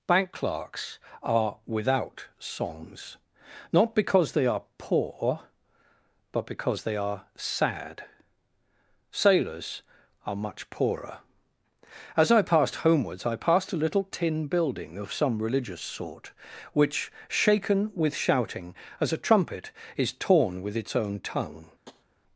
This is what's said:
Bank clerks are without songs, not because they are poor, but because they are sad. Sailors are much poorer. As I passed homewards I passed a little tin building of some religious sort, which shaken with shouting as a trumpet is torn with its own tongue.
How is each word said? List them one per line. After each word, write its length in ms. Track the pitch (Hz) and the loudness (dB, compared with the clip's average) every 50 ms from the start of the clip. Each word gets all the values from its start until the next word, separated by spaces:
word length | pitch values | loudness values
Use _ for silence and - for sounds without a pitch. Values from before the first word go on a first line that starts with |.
| _ | _
Bank 240 | - 180 185 190 180 | 4 2 2 2 0
clerks 680 | - - - 101 80 78 - - - - - - - - _ - - - - | -6 -4 -2 -2 -2 -4 -6 -8 -10 -10 -10 -10 -14 -18 _ -20 -20 -8 -2
are 340 | - 117 113 110 107 - - _ | 2 2 2 2 2 -2 -6 _
without 640 | - 110 110 107 127 131 127 90 - _ - - - _ _ | -4 -4 0 2 2 0 0 -2 -6 _ -16 -18 -18 _ _
songs, 760 | - - - - 117 85 80 80 80 - - - - - - _ _ _ _ _ - - - - - - | -14 -12 -6 -6 -6 -6 -6 -10 -14 -14 -14 -16 -16 -18 -20 _ _ _ _ _ -20 -20 -20 -20 -8 2
not 220 | - 170 220 220 - | 4 4 4 4 2
because 380 | - - - - 185 165 131 | -2 0 4 4 4 4 4
they 140 | - 156 131 | 2 2 2
are 180 | 123 110 101 - _ _ | 2 0 -2 -4 _ _
poor, 640 | - - - 190 151 107 76 - - 117 120 151 160 - _ _ _ _ _ _ _ _ _ _ _ _ _ _ _ _ _ | -18 -4 0 0 0 0 -2 -6 -2 -2 -2 -2 -2 -8 _ _ _ _ _ _ _ _ _ _ _ _ _ _ _ _ _
but 140 | - 120 107 | -4 -4 -4
because 380 | - 117 - - 131 110 95 - | -4 -10 -4 -2 -2 -2 0 -2
they 120 | 113 107 | -4 -2
are 300 | 104 101 101 104 101 - _ _ | -2 -2 -2 -4 -6 -10 _ _
sad. 680 | - - - - - 156 127 104 80 78 78 82 - - - _ _ _ _ _ _ _ _ _ _ _ _ _ _ _ _ _ _ _ _ | -12 -10 -8 0 0 0 0 0 -6 -10 -12 -12 -14 -16 -18 _ _ _ _ _ _ _ _ _ _ _ _ _ _ _ _ _ _ _ _
Sailors 680 | - - - 202 190 175 117 85 80 82 - - - - _ _ _ _ _ _ _ _ _ | -10 2 4 6 6 6 2 0 -6 -10 -10 -12 -12 -14 _ _ _ _ _ _ _ _ _
are 100 | - 101 | -8 -6
much 340 | 101 104 104 - - - _ | -4 -6 -8 -8 -12 -16 _
poorer. 500 | - - 139 117 92 - - - - - _ _ _ _ _ _ _ _ _ _ _ _ - - - - - - - | -2 0 0 0 0 -2 -6 -12 -14 -16 _ _ _ _ _ _ _ _ _ _ _ _ -20 -20 -20 -20 -20 -2 2
As 160 | - 160 160 | 2 4 6
I 100 | 233 226 | 6 4
passed 340 | 175 - 175 156 139 - - | 6 6 4 4 4 2 -2
homewards 500 | - - 165 170 151 107 85 85 95 - | 2 4 4 4 4 2 -2 -6 -4 -2
I 100 | 120 117 | -2 -2
passed 380 | 117 - - 165 190 - - - | 0 2 4 4 4 2 0 -4
a 40 | |
little 260 | 160 151 160 - 202 190 | -2 -2 0 0 0 -2
tin 440 | _ - - 170 165 156 156 156 | _ -6 -2 -2 -2 0 -2 -2
building 500 | 143 - 175 170 147 104 92 85 76 82 | 0 0 0 0 0 -2 -4 -8 -8 -8
of 160 | 98 101 95 - | -8 -8 -8 -2
some 280 | - 151 135 113 107 | 0 0 0 2 0
religious 400 | 110 113 123 139 123 107 90 - | 0 0 0 0 -2 -4 -10 -10
sort, 500 | - - - - 90 80 76 - - - _ _ - - - - - - | -10 -12 -8 -8 -8 -8 -10 -12 -18 -20 _ _ -20 -18 -18 -18 -18 -4
which 400 | _ 147 147 147 - - - - - - - | _ 2 2 2 2 -6 -8 -8 -14 -20 -14
shaken 640 | - - - - 214 208 208 - - 202 196 208 214 - | -6 -4 2 4 4 4 4 2 0 0 0 0 -2 0
with 220 | 185 160 151 - | 0 0 0 0
shouting 600 | - - - 151 131 113 - - 98 87 87 - - - - - - | 0 2 2 2 2 2 -2 -6 -10 -10 -12 -14 -16 -20 -20 -4 -2
as 120 | 160 123 | -2 -2
a 60 | 160 | -2
trumpet 540 | 151 - - 226 208 160 - 101 92 - - _ - - - - | -4 4 4 4 4 4 0 -4 -10 -10 -14 _ -18 -20 -10 -4
is 160 | - 131 - - | -2 -2 -2 -2
torn 480 | _ - - 190 160 123 92 90 92 | _ 4 6 6 6 6 4 0 -4
with 140 | 92 104 104 | -6 -4 -4
its 200 | 113 107 - - | -4 -6 -2 -2
own 240 | 131 107 104 101 95 | -2 0 0 -4 -6
tongue. 500 | - - - 147 107 78 76 80 82 - _ _ _ - _ _ _ _ _ _ _ _ _ | -6 -4 -4 -4 -4 -4 -8 -16 -18 -20 _ _ _ -20 _ _ _ _ _ _ _ _ _